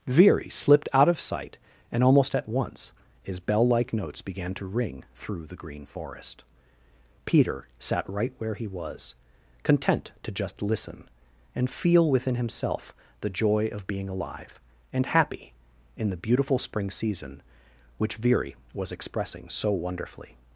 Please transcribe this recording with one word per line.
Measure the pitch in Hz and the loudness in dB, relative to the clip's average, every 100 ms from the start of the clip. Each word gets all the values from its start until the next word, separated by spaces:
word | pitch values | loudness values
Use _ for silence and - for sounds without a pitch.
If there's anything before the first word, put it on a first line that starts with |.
| - | 2
Veery | 131 202 92 - | 6 8 6 4
slipped | - - 143 - | 4 8 6 6
out | 135 151 | 4 4
of | 170 | 4
sight, | - 76 67 - _ _ _ | 0 0 -8 -16 _ _ _
and | 117 | 2
almost | 127 139 131 | 6 6 4
at | 131 - | -2 -4
once | 120 87 - - _ _ _ | -4 -4 -8 -10 _ _ _
his | - 92 | -8 -6
bell | - 107 123 | 0 2 4
like | 120 117 | 2 0
notes | 110 82 - | -4 -4 -6
began | - 90 90 | -8 -8 -6
to | 95 | -6
ring | 95 107 107 65 - | -4 -4 -4 -8 -16
through | - - 92 | -14 -8 -8
the | 76 | -8
Green | 85 78 73 | -12 -12 -14
Forest. | 71 90 76 - - - _ _ _ _ _ _ _ _ | -12 -12 -10 -12 -14 -16 _ _ _ _ _ _ _ _
Peter | - 160 117 67 - _ | 2 4 4 -2 -12 _
sat | - 92 - | 0 0 -2
right | 101 123 - | -4 -4 -4
where | 110 | -6
he | 101 107 | -6 -8
was, | 95 78 76 - - _ _ _ _ | -6 -8 -6 -8 -10 _ _ _ _
content | - 143 - 170 - - | 2 2 2 -2 -4 -14
to | - | -10
just | 98 98 - | -6 -6 -4
listen | 101 110 - - - _ _ _ _ | -2 0 -2 -8 -20 _ _ _ _
and | - 127 | -4 -4
feel | - 170 170 160 | -2 4 4 4
within | 131 - | 2 0
himself | 120 117 - 113 82 - _ _ _ | -2 -2 -2 -2 -4 -8 _ _ _
the | 104 | -6
joy | 90 110 107 110 | 0 2 2 0
of | 101 95 | -4 -8
being | 98 98 | -6 -6
alive | 95 73 71 - - _ _ _ | -6 -6 -10 -16 -20 _ _ _
and | 131 131 | -4 2
happy | 165 151 - - _ _ _ _ | 2 2 -4 -14 _ _ _ _
in | - 107 | -4 -4
the | 87 | -4
beautiful | 104 127 135 127 | 0 0 2 0
spring | - 104 98 | -2 -4 -2
season | - 110 95 69 69 _ - _ _ _ _ | 0 0 -4 -6 -14 _ -20 _ _ _ _
which | 107 | -4
Veery | - 120 104 67 - - | 0 2 2 -2 -12 -14
was | 101 92 | -8 -8
expressing | 87 - 110 101 - - | -4 -4 -2 -4 -4 -4
so | - 107 | 0 0
wonderfully. | 98 87 87 80 - 80 - _ | 0 -4 -6 -10 -14 -18 -20 _